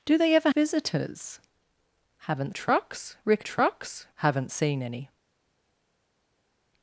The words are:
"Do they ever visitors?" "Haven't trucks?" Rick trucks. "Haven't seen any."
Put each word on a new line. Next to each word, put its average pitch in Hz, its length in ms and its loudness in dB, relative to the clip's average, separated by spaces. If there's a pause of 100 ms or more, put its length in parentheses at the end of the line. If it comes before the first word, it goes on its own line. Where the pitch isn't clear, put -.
"Do 311 120 4
they 320 180 4
ever 311 140 4
visitors?" - 920 -2 (840)
"Haven't 143 340 -4
trucks?" - 760 -4
Rick 214 220 2
trucks. - 760 -4
"Haven't 135 360 0
seen 143 300 -2
any." 123 300 -10 (1700)